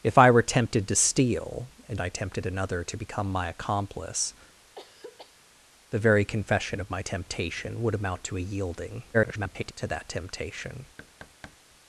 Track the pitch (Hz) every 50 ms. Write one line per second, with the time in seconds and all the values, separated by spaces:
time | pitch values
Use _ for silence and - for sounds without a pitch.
0 | - 117 - 139 127 127 120 117 113 - - 131 117 - - 117 101 - 104 -
1 | - - - - 131 120 101 80 - - - - 123 131 - - - - 113 101
2 | 90 90 - - 104 95 - 98 92 95 92 95 95 95 95 87 85 - - 101
3 | - - - - 104 98 95 92 90 85 82 - - - 104 101 101 - - -
4 | 82 - - - - - - - - - - - - _ _ 415 - - - -
5 | - - - - - - _ - _ _ _ - _ _ _ _ _ _ - 110
6 | 107 113 107 104 101 - - 110 95 - 107 95 - - - 101 95 - 90 95
7 | 98 - - 92 90 - - - 95 85 - - - 107 104 107 117 113 101 101
8 | 101 95 90 - - - 98 92 90 98 101 98 98 87 85 - 85 87 104 113
9 | - - - 113 107 - - 107 98 92 - - 110 - - - - - - -
10 | - - - 95 82 92 - - - 82 - - - - - 127 135 - - -
11 | - - _ _ - - - _ - - - _ _ _ - _ _